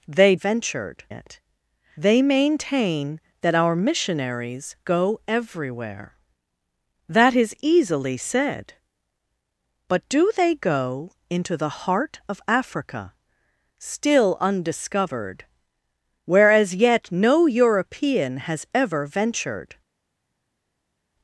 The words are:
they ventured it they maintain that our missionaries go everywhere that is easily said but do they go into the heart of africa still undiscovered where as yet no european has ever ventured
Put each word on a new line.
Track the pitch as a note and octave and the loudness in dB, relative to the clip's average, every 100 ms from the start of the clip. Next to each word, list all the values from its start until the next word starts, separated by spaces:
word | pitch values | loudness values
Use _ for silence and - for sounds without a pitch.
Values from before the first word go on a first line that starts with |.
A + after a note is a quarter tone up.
| - | -2
they | D3+ G3 | 4 4
ventured | F#3 G3+ A3+ - C#3 F#2+ - - | 4 0 -2 -4 -8 -10 -14 -18
it | A2+ - - _ _ _ _ _ - | -18 -18 -20 _ _ _ _ _ -2
they | F#3 A#3 | 2 4
maintain | C#4 C4+ C#4+ D4+ - C#4 G#3 D#3 C#3+ D#3 _ _ | 4 2 2 0 -2 -2 0 -2 -4 -10 _ _
that | F3 | 0
our | E3 E3+ E3+ | 2 2 0
missionaries | G#3+ E4 - D#3+ B2+ A#2+ A#2+ B2+ - - - | 0 -2 -4 -4 -4 -6 -8 -10 -14 -14 -4
go | F3 F#3 A3 - | 0 0 -4 -4
everywhere | A3+ A3+ - C#3 A#2+ A2+ G2+ G#2+ _ _ _ _ _ _ _ _ _ - | -4 -4 -10 -8 -8 -10 -10 -16 _ _ _ _ _ _ _ _ _ -2
that | F#3 B3+ B3 | 4 4 4
is | A3 - | 0 -2
easily | D4+ E4+ G#3 D3 C3 C3 | 2 2 2 -2 -2 -6
said | - B3+ C#4 C#3 - _ _ _ _ _ _ _ _ _ _ _ _ | -4 -2 -2 -6 -12 _ _ _ _ _ _ _ _ _ _ _ _
but | F3+ _ | -2 _
do | C#4 F#4+ G#4 | 2 2 2
they | F4 D#4 | 0 0
go | F3+ C#3+ B2+ C3 E3+ _ _ | 0 0 -2 -6 -12 _ _
into | F3 F3 D#3+ | -4 -4 -4
the | D3+ - | -4 -4
heart | - F#3+ D#4 - - | -2 -2 -2 -10 -12
of | G3+ - | -10 -2
africa | A#3 - D#3+ - B2 G2 _ _ _ _ _ _ _ | -2 -2 -10 -10 -12 -14 _ _ _ _ _ _ _
still | - - D4 D4 G3+ E3 | -16 -6 2 4 4 0
undiscovered | F#3+ G3 E3 D#3 - G3+ F#3+ B2 G2 F#2 - _ _ _ _ _ _ _ | -2 -2 -4 -8 -6 -4 -4 -6 -10 -12 -20 _ _ _ _ _ _ _
where | - F#3 G#3 | 2 6 6
as | G#3+ G3+ | 6 2
yet | F#3 A#3+ A#3 - | 2 2 2 0
no | F3 A3+ D#4 E4+ | 0 2 4 4
european | A3+ A#3+ G3+ - - C#4+ A#3+ C3 C3 | 4 2 2 -2 -6 -2 0 -2 -6
has | - D#3 - | -6 -8 -2
ever | B3 B3+ D#3 C#3+ | -2 0 -4 -4
ventured | G3 A3+ A3 - G2+ C2 - _ _ _ _ _ _ _ _ _ _ _ _ _ _ | -2 -2 -2 -8 -10 -12 -20 _ _ _ _ _ _ _ _ _ _ _ _ _ _